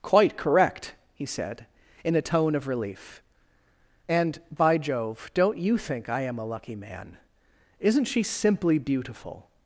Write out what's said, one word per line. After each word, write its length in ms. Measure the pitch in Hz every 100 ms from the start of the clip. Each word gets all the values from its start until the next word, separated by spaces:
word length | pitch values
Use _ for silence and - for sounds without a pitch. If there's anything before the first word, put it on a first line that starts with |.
"Quite 360 | - 196 202 -
correct," 580 | 151 165 175 - - - _
he 100 | _
said 400 | 139 - 92 117 - _ _ _
in 120 | 160
a 60 | 165
tone 340 | - 165 160
of 120 | 151 131
relief. 540 | 123 101 92 - - _ _ _ _ _ _ _ _ -
"And, 320 | 170 170 - _
by 260 | 151 160 165
Jove, 520 | 143 127 113 113 -
don't 240 | - 190 170
you 200 | 180 226
think 320 | - 127 107
I 120 | 120
am 180 | 131 120
a 60 |
lucky 300 | 110 110 -
man? 420 | 107 101 92 98 80 _ _ _ _ _ _
Isn't 260 | 208 254
she 180 | 254 -
simply 560 | 202 - 214 208 170 156
beautiful?" 680 | 135 135 123 110 90 - - _